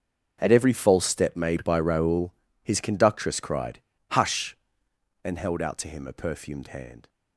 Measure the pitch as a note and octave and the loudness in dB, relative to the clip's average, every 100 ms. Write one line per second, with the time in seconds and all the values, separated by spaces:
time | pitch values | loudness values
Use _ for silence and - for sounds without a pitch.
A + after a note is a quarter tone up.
0 | _ _ _ _ F#2+ A#2 B2+ A#2+ G#2 F#2 | _ _ _ _ 6 6 6 4 4 4
1 | - - F2 F2 E2 E2+ - E2 E2 D#2+ | 2 0 -2 0 -2 0 0 0 2 0
2 | E2 E2+ F2 _ _ _ - G#2+ - G2 | 2 0 -2 _ _ _ -6 -4 -4 4
3 | A2 - - - - C#2+ A#1+ - _ _ | 4 4 -8 -8 -6 -6 -6 -12 _ _
4 | _ - A2 - - - _ _ _ _ | _ 0 0 -2 -8 -14 _ _ _ _
5 | _ _ - E2+ F#2+ E2+ D#2+ - D#2 D2+ | _ _ -10 -6 -4 -4 -4 -8 -12 -12
6 | C2+ - F2 D2 - D2 C2 D2 A#1+ A#1+ | -14 -8 -8 -8 -10 -12 -12 -14 -14 -18
7 | _ _ _ | _ _ _